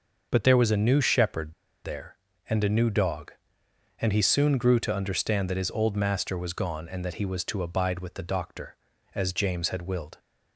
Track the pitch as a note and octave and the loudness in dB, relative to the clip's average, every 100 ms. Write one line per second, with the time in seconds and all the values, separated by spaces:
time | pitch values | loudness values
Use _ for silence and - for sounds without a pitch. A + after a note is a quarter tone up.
0 | _ _ _ A2+ C3 B2+ A#2 G#2 A2 C#3+ | _ _ _ 2 6 6 6 4 4 2
1 | - - A2 - D2+ - _ _ E2 D2 | 2 2 2 0 -8 -12 _ _ -8 -8
2 | D#2 - _ _ - G#2+ G2+ G#2+ A#2 G#2 | -10 -20 _ _ -2 0 2 2 2 2
3 | F#2 D2+ D#2 - _ _ _ _ _ _ | 0 -2 -12 -20 _ _ _ _ _ _
4 | A2+ G#2 G2+ - D3 C3+ B2 A#2+ - G2+ | 0 2 2 2 2 4 4 4 2 -2
5 | G2 F#2+ - G#2 F#2 F#2 F#2 G#2+ A2 G2+ | -2 -4 -2 0 0 -2 -2 0 0 0
6 | G2+ G2 - F2+ F2 E2 F#2 D#2+ E2+ F#2 | 0 -2 -4 -4 -4 -4 -4 -4 -6 -4
7 | F2 E2+ G2 F#2 - G2+ E2+ F#2 F#2 F2+ | -4 -4 -4 -4 -4 -4 -2 0 0 -2
8 | F2+ - E2+ F#2 E2+ - D2+ - _ _ | -6 -8 -4 -4 -4 -10 -12 -14 _ _
9 | _ G#2+ F#2 F2+ F#2+ F2+ E2+ F2+ F2 F#2 | _ -4 -4 -2 -2 -2 -4 -4 -4 -4
10 | D2+ - _ _ _ | -6 -16 _ _ _